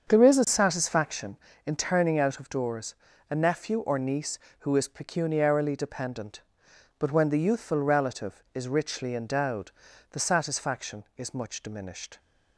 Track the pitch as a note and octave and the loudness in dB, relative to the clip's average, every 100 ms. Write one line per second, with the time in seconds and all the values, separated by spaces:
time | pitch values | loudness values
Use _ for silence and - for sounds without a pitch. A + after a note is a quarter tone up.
0 | _ A3 B3 C4+ A#3 - G3 E3+ - E3 | _ 8 10 8 4 4 2 2 0 0
1 | D3+ - G2+ - _ _ - D3+ - F3+ | 0 -6 -10 -12 _ _ -8 -6 0 2
2 | E3+ D#3 C#3 C3 C3+ C3+ B2 A2+ - - | 2 2 0 -2 -6 -4 -4 -4 -10 -16
3 | _ _ _ D3+ E3 E3+ - A3 - C#3 | _ _ _ 0 0 0 -4 -4 -2 -2
4 | C3 C#3 - - - _ D3 C#3 - - | -2 -4 -6 -12 -16 _ 0 0 0 -10
5 | D3 F3 E3 D#3 D3+ D3 D3 C#3+ C#3+ - | -8 -4 -2 2 2 2 0 -4 -6 -6
6 | B2+ A#2+ G#2 - _ _ _ - _ _ | -8 -8 -12 -16 _ _ _ -20 _ _
7 | D3 D#3 D#3 D3 F3 A#3 - D3+ C#3+ D3 | 0 2 4 2 2 0 -2 0 2 2
8 | C3+ - G2+ - _ C3 B2+ D3 D3 - | 2 -4 -10 -10 _ -10 -2 -2 -2 -6
9 | B2+ A#2+ A2+ C#3 C#3+ A2 F#2+ _ - - | -6 -6 -2 -2 -2 -4 -8 _ -20 -20
10 | _ C#3+ - F3 D3 C3+ D3 B2+ - G#2 | _ -6 0 0 0 -6 -4 -6 -8 -14
11 | - - B2 C3 A2+ - A2 G#2+ F#2+ F2 | -16 -12 -10 -8 -8 -10 -10 -10 -12 -12
12 | - - _ _ _ | -16 -18 _ _ _